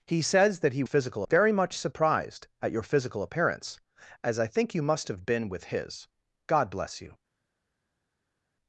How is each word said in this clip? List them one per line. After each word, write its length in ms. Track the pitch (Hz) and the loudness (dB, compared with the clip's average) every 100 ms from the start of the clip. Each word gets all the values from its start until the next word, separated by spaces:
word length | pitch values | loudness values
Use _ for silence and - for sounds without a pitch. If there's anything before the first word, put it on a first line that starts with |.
| - | 0
He 160 | 170 | 0
says 380 | 147 190 208 180 | 4 6 6 4
that 120 | 147 | 0
he 100 | 127 | 0
physical 400 | 127 147 123 107 | 0 0 0 -6
very 300 | 95 160 214 | 2 4 6
much 260 | 202 180 - | 2 0 -2
surprised 720 | 160 - 156 123 76 - - _ | -6 0 2 2 -2 -12 -20 _
at 120 | 110 | -4
your 100 | 113 | -2
physical 400 | 104 147 127 110 | 0 0 0 -6
appearance, 580 | 90 160 156 73 - - _ _ - - | -6 -2 -2 -2 -10 -16 _ _ -20 -6
as 160 | 123 113 | -4 0
I 80 | 113 | 0
think 260 | 226 233 | 0 0
you 80 | 175 | 0
must 280 | 147 156 - | 0 -2 -2
have 180 | 101 92 | -8 -2
been 200 | 117 110 | -2 -2
with 180 | 90 - | -8 -6
his. 420 | 107 50 - - _ _ _ - | -6 -6 -14 -18 _ _ _ -2
God 240 | 156 113 | 0 0
bless 280 | 92 78 - | -4 -8 -10
you!" 180 | 82 - _ _ _ _ _ _ _ _ _ _ _ _ _ _ | -16 -20 _ _ _ _ _ _ _ _ _ _ _ _ _ _